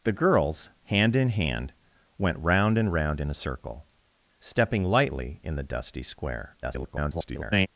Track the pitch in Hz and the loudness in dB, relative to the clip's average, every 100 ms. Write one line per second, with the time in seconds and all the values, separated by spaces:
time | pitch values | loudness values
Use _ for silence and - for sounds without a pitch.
0 | 113 104 180 131 73 78 - _ - 101 | -2 2 4 4 2 -4 -10 _ 0 4
1 | 110 127 127 107 76 58 64 _ _ _ | 4 4 2 2 0 0 -6 _ _ _
2 | _ - 92 - 82 92 107 110 110 82 | _ -2 -2 0 2 4 4 2 2 0
3 | 76 73 71 71 71 64 - 60 - _ | 0 0 -4 -4 -6 -6 -10 -14 -16 _
4 | _ _ _ _ - - 113 113 90 117 | _ _ _ _ -4 0 0 2 2 2
5 | 139 69 64 - - 73 69 60 - 65 | 2 -2 -8 -8 -6 -6 -4 -6 -6 -8
6 | 64 - 71 58 - _ 64 64 - - | -10 -8 -6 -6 -10 _ -8 -6 -6 -4
7 | 73 82 - 69 73 104 95 | -2 -4 -8 -8 -2 0 0